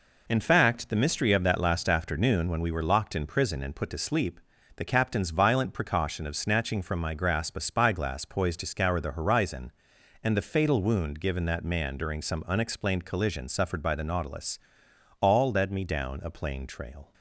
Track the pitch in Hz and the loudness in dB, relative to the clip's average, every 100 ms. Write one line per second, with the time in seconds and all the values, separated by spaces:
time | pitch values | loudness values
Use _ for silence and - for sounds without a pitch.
0 | _ _ - 113 - 175 120 120 - 107 | _ _ -2 0 6 6 6 2 -2 2
1 | 143 - 113 98 90 82 85 85 - 80 | 2 2 4 4 4 2 2 2 2 0
2 | - 76 120 95 85 82 85 82 80 104 | 0 0 2 2 2 0 0 0 2 2
3 | 104 82 73 - 127 73 69 - - 87 | 2 -4 -2 0 0 -2 -6 -6 -6 -6
4 | - 160 87 - _ _ _ - - 123 | -4 -2 -2 -6 _ _ _ -10 0 0
5 | 131 110 87 82 101 131 123 - - 90 | 2 0 0 4 4 4 0 -4 -2 0
6 | 76 - 76 73 - 107 - 107 90 90 | 0 -4 -6 -4 0 0 0 -4 -2 -2
7 | 80 78 90 78 80 - - - 117 101 | -2 0 0 0 -2 -8 -4 0 0 0
8 | 69 67 - - 92 82 - - 92 87 | -4 -4 -6 0 0 -2 -8 0 0 0
9 | 78 73 82 117 95 65 64 _ _ _ | -2 -2 0 2 0 -4 -12 _ _ _
10 | _ - 113 104 - 156 151 127 95 110 | _ -4 0 0 2 0 4 4 4 2
11 | 78 76 95 90 82 82 82 85 71 67 | 0 -2 -2 0 0 -2 -2 -2 -2 -4
12 | 78 76 - 82 - 95 117 - 101 92 | -4 -4 -4 -6 -2 -2 -2 -2 -2 -2
13 | - 92 107 80 65 - 92 85 80 76 | -2 -2 -2 -2 -6 -2 -2 -2 -2 -2
14 | 78 87 71 73 - - _ _ _ _ | -2 -2 -4 -8 -10 -12 _ _ _ _
15 | _ _ 98 110 135 98 95 98 90 76 | _ _ 4 4 4 0 0 -2 -2 -4
16 | 65 69 85 - 76 67 67 - 64 69 | -4 -6 -8 -6 -6 -6 -8 -10 -12 -12
17 | - _ | -20 _